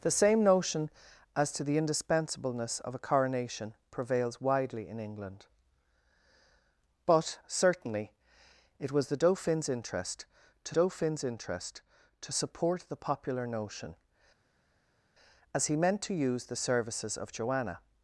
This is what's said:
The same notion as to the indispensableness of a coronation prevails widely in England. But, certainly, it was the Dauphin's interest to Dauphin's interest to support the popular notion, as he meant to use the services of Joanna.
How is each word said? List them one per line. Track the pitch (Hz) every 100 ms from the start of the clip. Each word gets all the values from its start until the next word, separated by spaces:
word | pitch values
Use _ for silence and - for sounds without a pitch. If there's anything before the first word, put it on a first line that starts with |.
The | 165
same | - 208 220
notion | 208 185 175 160 156 - - - _
as | - 147
to | -
the | 143 147
indispensableness | 156 151 - 160 156 - 135 120 117 -
of | -
a | 127
coronation | - 139 131 127 120 - 107 - _
prevails | - 120 123 120 117
widely | 131 135 127 117 87
in | 113
England. | 107 104 98 98 - _ _ _ _ _ _ _ _ _ _ _ _ _ _ _
But, | - 160 - - -
certainly, | - 185 170 123 104 107 _ _ _ - _ _ _
it | 135
was | 143 131
the | 139
Dauphin's | 170 190 - 160 151
interest | 123 - 90 92 - - _ - _
to | -
Dauphin's | 156 185 - 160 156
interest | 131 117 - 90 - - _ _ _ _
to | -
support | - - - 170 180 -
the | 147
popular | - 139 - 127 120
notion, | 113 104 - - 85 _ _ _ _ _ _ _ _ _ _ _ _ - _ _
as | 147 -
he | 151
meant | 180 202
to | -
use | 185 131 123 -
the | 120
services | - 123 113 - 107 -
of | 107
Joanna. | - 113 131 113 82 _ _